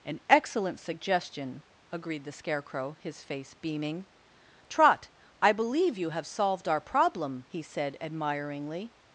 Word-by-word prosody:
"An - - -7
excellent 230 - +5
suggestion!" 160 -5 -3 0.3
agreed 165 -4 -6
the 145 - -10
Scarecrow, 145 -2 -5
his 160 -3 -11
face 135 -2 -9
beaming. 155 +3 -5 0.6
"Trot, 310 -2 +7 0.3
I 205 - +8
believe 245 - +1
you 170 -3 -2
have 160 -1 -5
solved 190 -1 -1
our 155 -2 +3
problem," 150 - +1
he 170 - -7
said 140 -2 -5
admiringly. 150 +4 -5
160 Hz, 130 wpm, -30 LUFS, 145-190 Hz, 0.6 s, I